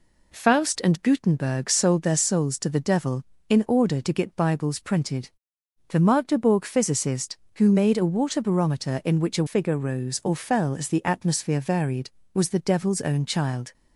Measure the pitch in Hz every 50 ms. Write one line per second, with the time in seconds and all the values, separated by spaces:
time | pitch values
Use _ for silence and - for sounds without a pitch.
0 | _ _ _ _ _ _ - - - 233 247 285 311 - - - - 180 170 -
1 | - 247 277 - - 190 156 139 139 135 131 131 131 - - - - 180 175 170
2 | 170 170 160 151 - - 202 170 151 139 135 - - 160 147 147 143 - 190 180
3 | - 135 127 131 - - - _ _ _ 214 220 208 - 247 254 247 185 151 135
4 | - - 160 - 175 - _ - 170 160 160 151 151 147 147 - _ - 202 170
5 | 143 - 135 131 127 - _ _ _ _ _ _ _ _ _ _ _ _ - 160
6 | 170 202 247 285 - - 302 247 226 233 208 202 - - - 254 233 - 147 -
7 | - 139 131 127 - - - _ - _ _ - 208 208 196 196 196 214 220 214
8 | 185 170 175 214 277 285 - 302 220 214 180 180 175 160 143 135 - 143 131 131
9 | - - 165 160 160 156 - - 160 143 - 208 165 175 156 143 135 135 131 127
10 | 127 127 131 - _ 180 170 - - - 254 226 170 139 135 - 151 - - 160
11 | - 180 180 - - 175 160 - - - 151 143 139 - 180 180 156 135 131 127
12 | 127 - _ - - _ _ 190 180 - - 180 - - 185 175 180 196 196 -
13 | - 151 143 143 143 - - 175 147 135 127 123 123 - _ _ _ _ _